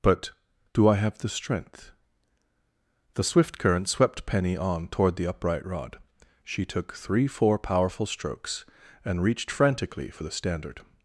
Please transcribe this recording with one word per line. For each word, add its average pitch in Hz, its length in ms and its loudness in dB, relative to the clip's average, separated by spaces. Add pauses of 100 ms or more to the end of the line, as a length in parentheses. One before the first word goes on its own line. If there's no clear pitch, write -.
"But - 300 2 (420)
do 107 140 6
I 107 80 8
have 107 240 -2
the 113 100 -6
strength?" - 600 -8 (1200)
The - 80 0
swift - 340 2
current 90 320 2
swept - 360 2
Penny 92 300 0
on 85 320 -4
toward 92 280 2
the 87 100 -4
upright 87 400 -4
rod. 87 340 -10 (440)
She - 200 -4
took - 300 -6
three, 120 320 0
four 107 320 2
powerful 92 480 0
strokes - 580 -8 (400)
and 87 180 0
reached 113 280 0
frantically 120 600 0
for - 140 -12
the 76 80 -6
standard. - 520 -6 (240)